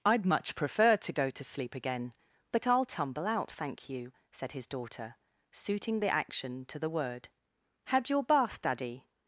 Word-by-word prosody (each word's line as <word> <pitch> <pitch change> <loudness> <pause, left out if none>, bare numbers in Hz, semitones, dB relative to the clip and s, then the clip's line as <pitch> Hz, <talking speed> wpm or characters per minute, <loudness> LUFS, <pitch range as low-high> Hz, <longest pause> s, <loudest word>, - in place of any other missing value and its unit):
"I'd 210 0 +5
much 185 - +2
prefer 215 +9 +6
to - - -5
go 135 -2 +2
to 135 - -8
sleep 130 -1 -2
again, 125 -2 -4 0.4
but 230 +2 +1
I'll 250 +1 +5
tumble 150 - -3
out, 220 0 0
thank 145 -3 -7
you," 125 -1 -7 0.2
said 130 +1 -8
his 130 -4 -6
daughter, 120 -3 -8 0.3
suiting 210 +2 -1
the 210 - +1
action 130 -8 -1
to 150 - -8
the 160 0 -1
word. 130 -7 -3 0.6
"Had 260 0 +3
your 280 0 +3
bath, 275 -7 +4
Daddy? 125 0 -3
145 Hz, 175 wpm, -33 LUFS, -, 0.6 s, prefer